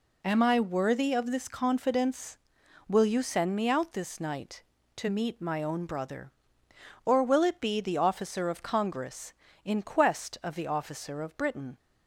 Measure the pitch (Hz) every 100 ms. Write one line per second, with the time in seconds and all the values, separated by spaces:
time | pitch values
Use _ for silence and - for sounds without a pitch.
0 | _ _ 190 214 240 240 202 180 196 240
1 | 277 247 240 254 - - 254 254 269 254
2 | 254 - - - _ _ _ - - 202
3 | 214 233 254 190 175 202 233 277 330 220
4 | 214 - 156 143 - - _ _ _ -
5 | 214 202 233 - 170 156 151 165 170 151
6 | 131 131 135 _ _ _ _ - - -
7 | - 262 254 277 349 - 220 208 196 165
8 | 175 190 190 - 175 170 - 220 202 131
9 | 131 - - _ _ _ 190 214 - -
10 | 294 - - - 175 160 147 151 - 151
11 | - 143 160 - 294 139 135 - _ _